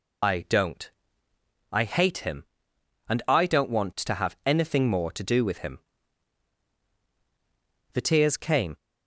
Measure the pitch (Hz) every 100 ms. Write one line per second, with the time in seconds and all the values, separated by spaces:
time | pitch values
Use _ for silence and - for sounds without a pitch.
0 | _ _ 101 92 - 107 92 71 - _
1 | _ _ _ _ _ _ _ 104 113 -
2 | 185 - - 71 - _ _ _ _ _
3 | - 117 - 147 175 151 135 113 98 -
4 | - 95 92 - - 156 160 139 131 92
5 | 85 - 98 120 110 - 76 65 _ _
6 | _ _ _ _ _ _ _ _ _ _
7 | _ _ _ _ _ _ _ _ _ -
8 | - 160 151 - - 151 87 73 _ _